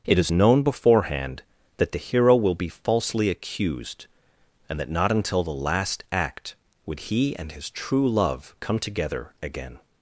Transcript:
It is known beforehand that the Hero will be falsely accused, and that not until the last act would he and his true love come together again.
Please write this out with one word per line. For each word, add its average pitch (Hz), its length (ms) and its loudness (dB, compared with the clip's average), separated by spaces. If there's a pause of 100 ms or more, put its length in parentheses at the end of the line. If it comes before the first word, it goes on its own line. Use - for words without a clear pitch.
It 98 120 4
is 85 140 2
known 107 320 6
beforehand 78 800 2 (360)
that 85 140 0
the 87 60 -6
Hero 123 380 4
will 101 180 2
be 87 140 -4
falsely 110 640 -2
accused, - 760 -6 (640)
and 78 100 -6
that 67 100 -6
not 90 220 2
until 98 320 0
the 80 80 -4
last 73 600 -4
act - 440 -6 (300)
would 80 140 -8
he 131 360 -2
and 78 160 -10
his - 180 -12
true 135 380 -2
love 87 520 0
come 110 180 -4
together 76 540 -6 (100)
again. 65 360 -10 (240)